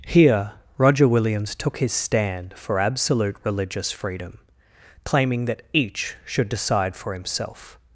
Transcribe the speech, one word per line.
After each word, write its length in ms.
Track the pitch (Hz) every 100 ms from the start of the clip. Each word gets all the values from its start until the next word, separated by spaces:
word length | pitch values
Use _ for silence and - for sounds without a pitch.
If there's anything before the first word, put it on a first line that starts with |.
Here 480 | - 175 151 107 104 - _ -
Roger 300 | 131 139 135
Williams 480 | 117 113 107 104
took 220 | - - -
his 160 | 123
stand 600 | - - 113 104 92 92
for 240 | - - 95
absolute 580 | 101 127 - 123 101 101
religious 480 | 110 101 95 101 92
freedom, 480 | - 101 92 87 - _ _ _ _ - -
claiming 420 | - 143 131 120
that 160 | 120 110 -
each 420 | 156 110 - - -
should 240 | - - 107
decide 460 | 107 - 107 95
for 180 | - -
himself. 640 | 92 95 - 110 - - - _